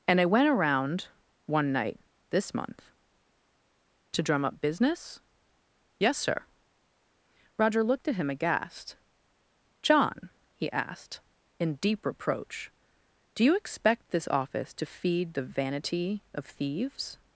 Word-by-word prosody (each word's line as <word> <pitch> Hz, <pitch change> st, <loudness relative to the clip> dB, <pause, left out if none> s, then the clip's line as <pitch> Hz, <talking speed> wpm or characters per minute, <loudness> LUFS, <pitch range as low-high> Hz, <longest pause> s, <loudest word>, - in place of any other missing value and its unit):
And 180 Hz, 0 st, +7 dB
I 180 Hz, -, +7 dB
went 230 Hz, +11 st, +6 dB
around 155 Hz, -, +2 dB, 0.4 s
one 150 Hz, -2 st, +2 dB
night 135 Hz, -, -1 dB, 0.3 s
this -, -, 0 dB
month" -, -, -7 dB, 1.2 s
"To 165 Hz, -, +1 dB
drum 150 Hz, -3 st, +2 dB
up 135 Hz, -, -3 dB
business?" 240 Hz, -, 0 dB, 0.8 s
"Yes, -, -, +4 dB
sir." -, -, -1 dB, 1.1 s
Roger 220 Hz, 0 st, +4 dB
looked 255 Hz, +5 st, 0 dB
at 295 Hz, -, +1 dB
him 160 Hz, -7 st, -1 dB
aghast. 165 Hz, +5 st, -2 dB, 0.9 s
"John," 305 Hz, -1 st, +4 dB, 0.2 s
he -, -, -4 dB
asked, -, -, -5 dB, 0.4 s
in 165 Hz, -3 st, 0 dB
deep 205 Hz, +9 st, -1 dB
reproach, -, -, -4 dB, 0.6 s
"do 220 Hz, -, +2 dB
you 295 Hz, +8 st, +8 dB
expect 230 Hz, -, +1 dB
this 170 Hz, -2 st, -1 dB
office 135 Hz, 0 st, -2 dB
to 155 Hz, -, -5 dB
feed 175 Hz, +2 st, -2 dB
the 135 Hz, -, -2 dB
vanity 175 Hz, +10 st, -3 dB
of 145 Hz, -, -7 dB
thieves?" 160 Hz, -, -5 dB
175 Hz, 125 wpm, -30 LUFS, 145-220 Hz, 1.2 s, you